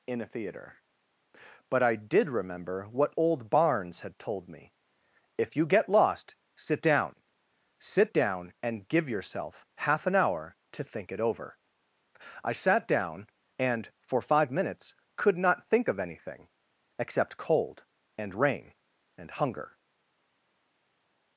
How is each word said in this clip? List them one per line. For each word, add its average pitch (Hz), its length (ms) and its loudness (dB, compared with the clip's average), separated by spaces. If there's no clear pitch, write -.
in 123 140 -4
a 107 40 -6
theater. 98 540 -10
But 127 140 4
I 120 120 4
did 147 340 2
remember 92 560 -4
what 123 320 0
old 160 320 0
Barnes 123 520 2
had 95 160 -12
told 95 320 -6
me: 71 240 -18
"If - 180 -2
you 156 120 2
get 185 260 4
lost, 139 420 2
sit - 260 -4
down! 131 320 2
sit - 360 2
down 95 380 0
and 113 240 -6
give 160 200 0
yourself 92 680 -6
half 151 320 -2
an 185 80 0
hour 92 400 0
to - 120 -8
think 104 280 -10
it 95 80 -6
over." 110 400 -2
I 120 100 -2
sat 190 340 2
down, 98 400 -2
and 120 320 -2
for 120 220 -2
five 151 260 4
minutes 131 460 -4
could 190 200 2
not 180 300 0
think 226 200 2
of 98 120 -2
anything, 78 500 -8
except - 400 -2
cold, 98 480 -2
and 104 160 -8
rain, 110 400 0
and 82 100 -16
hunger. - 480 -6